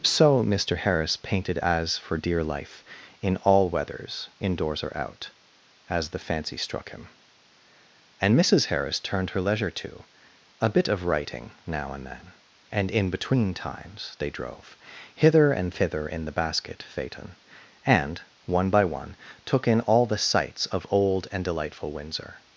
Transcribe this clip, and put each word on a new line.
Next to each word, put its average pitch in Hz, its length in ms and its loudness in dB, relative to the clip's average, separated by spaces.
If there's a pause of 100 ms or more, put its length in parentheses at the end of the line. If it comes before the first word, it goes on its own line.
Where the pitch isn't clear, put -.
So 143 380 6
Mister 101 360 2
Harris 82 380 2
painted 92 440 -2
as 82 380 0
for - 200 -4
dear 82 300 0
life 73 400 -6 (360)
in 92 180 2
all 98 300 4
weathers, - 600 -4 (100)
indoors 80 460 -2
or - 120 -6
out, - 360 -8 (580)
as 85 200 0
the 87 100 -6
fancy - 360 -4
struck - 340 -8
him, - 180 -16 (1120)
and 101 160 4
Missus 170 300 4
Harris 71 340 -2
turned 92 300 -2
her 98 100 -2
leisure 101 320 0
to - 320 -12 (560)
a 113 100 2
bit 127 160 2
of 92 180 0
writing 73 460 -2 (160)
now 73 260 -4
and 67 140 -10
then, 65 260 -16 (380)
and 98 220 -2
in 98 180 2
between 98 440 0
times - 680 -10
they 73 100 -4
drove - 480 -12 (340)
hither 156 380 6
and 90 240 0
thither 78 320 0
in 80 200 -6
the 78 120 -4
basket - 500 -4
phaeton, - 460 -10 (500)
and, 87 380 2 (220)
one 90 260 2
by 101 140 6
one, 76 320 -4 (280)
took - 220 0
in 113 140 6
all 117 260 4
the 107 120 -2
sights - 480 -2
of - 240 -4
old 98 420 2
and 92 120 -4
delightful 78 480 -4
Windsor. 76 480 -10 (160)